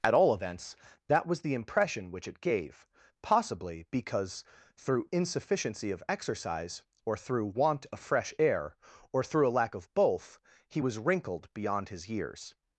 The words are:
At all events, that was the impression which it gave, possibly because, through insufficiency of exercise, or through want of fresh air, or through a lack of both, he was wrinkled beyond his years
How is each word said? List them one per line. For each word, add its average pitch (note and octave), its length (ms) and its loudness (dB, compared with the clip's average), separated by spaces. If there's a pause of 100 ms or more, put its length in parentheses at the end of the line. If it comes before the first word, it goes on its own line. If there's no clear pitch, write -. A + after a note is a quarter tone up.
At A2 120 6
all D#3+ 180 8
events, F2+ 420 -6 (340)
that D#3+ 180 4
was E3 140 -2
the D3 120 -2
impression A#2 560 0
which F2+ 180 -8
it - 140 -12
gave, G2 460 -2 (340)
possibly F2+ 720 0
because, A2 520 -2 (320)
through B2+ 360 -2
insufficiency F3 800 -2
of F2+ 180 -6
exercise, F2 720 -4 (240)
or G#2+ 100 0
through G#2+ 380 -4
want C#3+ 400 0
of G#2+ 60 -12
fresh - 400 -2
air, F#2 380 2 (360)
or C3 100 2
through D3 240 4
a A#2+ 60 2
lack A#2 220 2
of F#2 180 -12
both, - 460 2 (280)
he D#3+ 140 -2
was B2 180 0
wrinkled A2+ 540 -2
beyond G2+ 380 -2
his F2+ 180 -12
years G2 480 -6 (240)